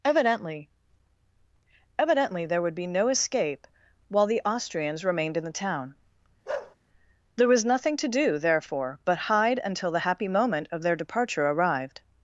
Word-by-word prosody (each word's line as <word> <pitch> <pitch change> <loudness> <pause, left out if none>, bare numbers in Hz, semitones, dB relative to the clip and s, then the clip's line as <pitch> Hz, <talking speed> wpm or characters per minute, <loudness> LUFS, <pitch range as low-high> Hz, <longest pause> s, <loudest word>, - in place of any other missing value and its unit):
Evidently 230 - +1 1.3
evidently 275 - +2
there 175 +1 0
would 170 -1 -1
be 180 +1 -6
no 190 +6 +1
escape 250 - 0 0.4
while 205 +1 +4
the 225 +2 0
Austrians 170 -7 -3
remained 160 -3 0
in 165 - -2
the 165 - -8
town. 155 -7 -5 1.4
There 245 0 +6
was 245 -2 +6
nothing 260 +5 +1
to 295 -1 -2
do, 255 - +2
therefore, 150 -4 -1
but 180 -1 +2
hide 225 +6 +2
until 185 -3 -3
the 170 +1 0
happy 180 +3 0
moment 195 -5 +1
of 170 -1 -6
their 170 0 +2
departure 165 -2 -1
arrived. 145 -3 0
180 Hz, 145 wpm, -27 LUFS, 160-235 Hz, 1.4 s, There